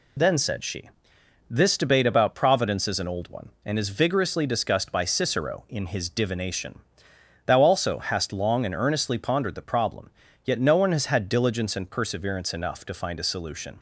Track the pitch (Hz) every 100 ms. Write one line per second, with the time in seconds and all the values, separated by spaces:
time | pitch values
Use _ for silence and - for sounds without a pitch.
0 | _ - 170 165 - 58 - - - _
1 | _ _ _ _ _ 117 190 - 135 135
2 | 120 113 104 - 135 131 107 98 107 95
3 | 87 90 - - - _ - 107 101 98
4 | 170 190 180 170 143 117 - 95 - 92
5 | 90 - 90 90 69 50 _ 107 90 104
6 | 85 - 101 90 92 - - - _ _
7 | _ _ _ _ - 127 151 190 - 71
8 | - 104 - 98 104 120 110 85 127 151
9 | - 117 - 135 110 82 - 120 107 50
10 | - _ _ _ - 127 131 170 190 160
11 | - 139 95 120 123 113 107 98 92 -
12 | 110 90 98 95 90 87 85 - - 92
13 | 87 82 80 92 82 76 - -